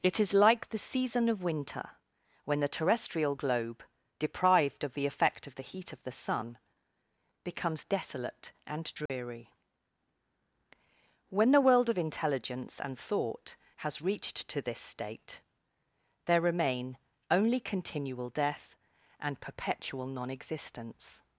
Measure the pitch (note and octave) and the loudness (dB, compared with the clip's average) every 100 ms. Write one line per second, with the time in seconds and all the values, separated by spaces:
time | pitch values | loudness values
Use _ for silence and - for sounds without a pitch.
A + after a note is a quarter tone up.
0 | F#3 - G3+ G3 G#3 A#3 - A3 - B3+ | 2 2 4 6 6 6 -2 -6 -2 -2
1 | B3+ B3 A#3 G#3 F3+ D#3 C#3+ - - - | 0 0 0 0 -2 -2 -4 -6 -10 -14
2 | _ _ _ _ - D3 C#3+ - D#3+ A3+ | _ _ _ _ -2 0 0 0 2 2
3 | - E3 D3 C#3+ C#3 B2 A#2 A#2 - _ | 0 0 0 0 0 0 0 -8 -18 _
4 | _ _ D#3 - F#3 F#3 C#3+ - C#3+ C#3+ | _ _ -4 2 6 6 4 -2 -4 -2
5 | C#3 - D#3+ - - - - F#3 - - | -2 2 2 2 -12 -12 -10 -10 -10 -10
6 | B2+ - - C#3+ A2+ A#2+ _ _ _ _ | -8 -8 -2 -2 -4 -12 _ _ _ _
7 | _ _ _ _ - - E3+ D#3 - F#3+ | _ _ _ _ -10 -4 -2 -2 -2 -2
8 | - C#3 A#2+ - - _ - D3+ D#3+ - | -2 -6 -6 -6 -12 _ -8 -6 -6 -6
9 | D3+ C3 A#2+ A#2 A#2 _ _ _ _ _ | -6 -6 -6 -10 -14 _ _ _ _ _
10 | _ _ _ _ _ _ _ - _ _ | _ _ _ _ _ _ _ -20 _ _
11 | _ _ _ F#3+ A3+ C#4+ C4 B3 A#3+ F#3+ | _ _ _ 4 8 8 8 6 4 0
12 | D#3+ - D3+ C3+ - B2+ B2+ - C#3 C3 | 0 0 0 0 -2 -6 -8 -6 -6 -6
13 | - G#3 A#2+ - - - _ - D3+ - | -2 0 0 -4 -12 -14 _ -8 -6 -2
14 | E3 G3+ - - - D3 B2 A#2 - - | -2 -2 -4 -6 -4 -4 -4 -6 -8 -8
15 | G#2+ A2 - - _ _ _ _ _ _ | -8 -8 -12 -14 _ _ _ _ _ _
16 | _ _ - E3+ E3+ F3 D3 B2+ B2+ B2+ | _ _ 2 4 4 2 0 0 -6 -10
17 | _ _ _ F#3 A3 B3 - F#3+ - D3 | _ _ _ 4 4 2 0 -4 -2 -4
18 | C#3 B2 B2 D3+ D3 D3+ - _ _ _ | -4 -4 -4 0 0 -2 -14 _ _ _
19 | _ _ D3 C#3+ - - G#3 - - C3+ | _ _ -6 -6 -10 -6 -4 -4 -4 -6
20 | B2+ C3 B2 C3 - D#3 - - A#2 - | -6 -6 -6 -6 -6 -6 -6 -8 -12 -12
21 | - - _ | -14 -16 _